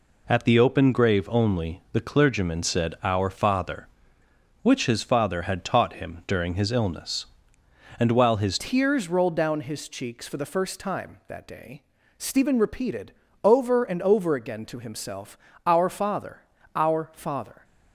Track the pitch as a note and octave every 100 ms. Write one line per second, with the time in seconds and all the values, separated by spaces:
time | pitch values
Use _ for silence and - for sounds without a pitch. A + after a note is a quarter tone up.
0 | _ _ - A#2 - A#2 B2+ C#3 C3+ A#2+
1 | A#2 G2+ F#2+ A#2 A2 F2+ E2 D#2+ _ A#2
2 | - D3 D3 G#2+ F2 E2 E2 F#2 E2 -
3 | G2+ F#2 F#2+ - G#2+ F#2+ E2 D2+ - _
4 | _ _ _ _ _ _ A#3 C4 - G#2+
5 | - B2 G#2+ F2 F2 F#2 - A#2+ G2 -
6 | E2+ E2 - F#2 F2 F2 G2+ B2 G2+ D#2+
7 | - - - _ _ _ _ _ - -
8 | A#2 A#2 A#2+ G#2+ G2+ - - B3+ C4+ C#4+
9 | E3+ F3+ F3+ E3 D#3 D#3 C3 D3 - -
10 | B2 A#2 - C#3+ C#3+ F#3+ F#3 - G3+ D#3+
11 | G2 F#2+ _ - - - - C3+ _ _
12 | _ _ - C4+ C#4 B3 G#3 - B3+ A#2
13 | F#2+ _ _ _ G3 B3 A#3+ B3 A#3+ F3
14 | F#3 G#3+ E3+ C#3 A#2 A2 A2 B2 A2+ G#2+
15 | - G2 G#2 - _ _ - E3+ F3+ -
16 | G3+ F3+ - - _ _ _ - D#3 D#3+
17 | D#3 - E3 C#3 G#2+ - _ _ _